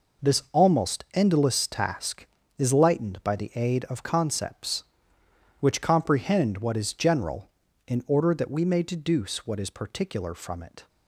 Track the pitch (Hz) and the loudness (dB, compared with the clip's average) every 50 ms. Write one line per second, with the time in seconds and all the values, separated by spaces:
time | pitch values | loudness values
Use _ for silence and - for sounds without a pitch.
0 | _ _ _ _ 139 139 135 - - _ - 147 180 190 170 123 92 - - - | _ _ _ _ 0 2 2 2 -2 _ 4 6 6 6 6 4 2 -2 -6 -10
1 | - _ - - 202 202 165 147 143 131 - - - - - - 101 95 92 - | -10 _ 0 2 2 4 4 4 4 2 2 0 -4 -4 -2 -2 -2 -2 -4 -6
2 | - - - - - _ _ _ _ _ _ - 139 123 135 139 160 170 170 - | -10 -10 -10 -12 -18 _ _ _ _ _ _ -2 0 2 4 6 6 4 4 0
3 | 117 101 92 - _ 101 104 101 104 - - 117 117 120 127 127 - - 123 - | -4 -8 -8 -4 _ -4 -2 -2 -6 -8 -4 -4 -2 0 0 -2 -4 -6 -10 -10
4 | - - - 165 165 151 - - - - - _ - - - - - _ _ _ | -6 -2 0 0 0 0 -2 -4 -6 -8 -10 _ -8 -8 -8 -8 -8 _ _ _
5 | _ _ _ _ _ _ _ _ _ _ _ _ - 139 - - - - 165 175 | _ _ _ _ _ _ _ _ _ _ _ _ 0 0 0 0 2 2 2 2
6 | 165 - 151 127 - - 202 196 147 110 95 98 113 117 110 110 104 - - - | 4 2 0 0 2 0 0 2 2 0 -2 -2 -4 -2 -2 -2 -4 -4 -6 0
7 | - 165 165 139 98 78 65 - - _ _ _ _ _ _ _ _ - 127 123 | 2 2 2 2 -2 -4 -6 -8 -12 _ _ _ _ _ _ _ _ -4 -4 -4
8 | - - 143 143 156 170 170 151 123 - 127 156 170 185 180 175 170 - 180 165 | 0 2 2 2 4 2 0 0 -2 -4 -2 -2 0 2 0 0 0 -2 -6 -6
9 | 143 170 170 143 98 - - - - 113 107 101 98 98 _ - 107 - - - | 0 0 0 0 0 -4 -8 -8 -6 -6 -4 -4 -4 -8 _ -8 -10 -10 -6 -6
10 | - - - 107 90 85 90 - - - 90 87 82 - _ - - _ _ _ | -6 -4 -4 -6 -6 -6 -8 -10 -8 -8 -8 -8 -10 -14 _ -20 -20 _ _ _
11 | _ | _